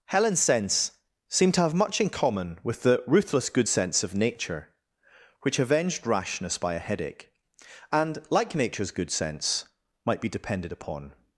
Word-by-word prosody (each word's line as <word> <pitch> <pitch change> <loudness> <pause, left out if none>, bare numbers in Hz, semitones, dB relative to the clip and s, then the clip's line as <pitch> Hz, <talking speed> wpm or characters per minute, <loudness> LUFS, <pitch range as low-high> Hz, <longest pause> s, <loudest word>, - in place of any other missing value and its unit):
Helen's 195 -2 +3
sense 100 -10 +3 0.3
seemed 185 -1 +5
to 180 - +4
have 165 -2 +2
much 210 +4 +2
in 210 - +2
common 90 - -2
with 115 -1 -5
the 125 0 +4
ruthless 170 - +3
good 125 - +2
sense 90 -5 +2
of 95 - -6
nature, 110 +4 -2 0.7
which 140 +1 0
avenged 155 +2 +1
rashness 95 -4 -1
by 90 -1 -3
a 85 - -7
headache, - - -6 0.6
and, 155 0 +1
like - - +1
nature's - - -1
good - - -5
sense, 75 -2 -1 0.4
might - - 0
be - - -2
depended 90 -3 -6
upon. 70 -5 -10
120 Hz, 160 wpm, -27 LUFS, -, 0.7 s, seemed